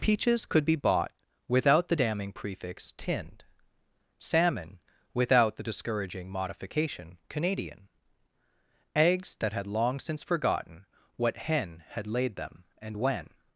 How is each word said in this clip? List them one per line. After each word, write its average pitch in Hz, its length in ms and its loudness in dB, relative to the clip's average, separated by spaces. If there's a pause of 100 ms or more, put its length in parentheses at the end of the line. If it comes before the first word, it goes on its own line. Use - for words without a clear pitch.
Peaches 233 460 2
could 156 180 4
be 160 100 4
bought 95 360 2 (360)
without 139 400 4
the 170 80 2
damning 107 380 0
prefix - 640 -8
"tinned"; 110 500 -6 (760)
salmon 120 600 0 (340)
without 120 440 4
the 113 60 -10
discouraging 101 680 -4
modification 95 880 -4 (100)
"Canadian"; 151 640 -6 (1040)
eggs 180 460 2
that 104 100 0
had 101 160 -4
long 117 320 0
since 156 240 -6
forgotten 98 600 -2 (320)
what 120 200 2
hen 95 520 -4
had 104 180 -6
laid 120 300 -2
them 78 260 -10 (180)
and 107 160 -8
when. 107 320 -2 (260)